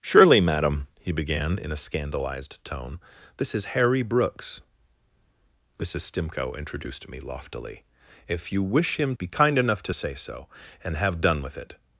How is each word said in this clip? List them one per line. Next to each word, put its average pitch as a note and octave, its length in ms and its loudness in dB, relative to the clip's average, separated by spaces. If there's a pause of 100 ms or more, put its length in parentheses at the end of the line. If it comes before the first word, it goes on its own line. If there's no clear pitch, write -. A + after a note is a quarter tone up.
"Surely, F3 400 10
madam" D2+ 460 2 (120)
he - 120 -6
began D#2 480 -2
in - 120 -8
a - 120 -2
scandalized C#2 800 -6
tone. C2+ 340 -8 (380)
"This - 160 -2
is G#2 240 -2
Harry B2+ 240 2
Brooks." A#2 600 -2 (1160)
Missus - 260 -4
Stimcoe C#2+ 540 -4
introduced C#2 500 -10
me C2 120 -14
loftily. A#1+ 640 -12 (440)
"If F2 240 -6
you G2 120 0
wish A#2+ 360 2
him C#3 200 0
be F2+ 80 -6
kind D3 320 2
enough A#2 240 0
to - 120 -4
say C#2 220 -4
so, - 340 -10 (340)
and E2 120 -4
have F2+ 260 -2
done D#2+ 220 2
with C2+ 140 -10
it. - 180 -14 (240)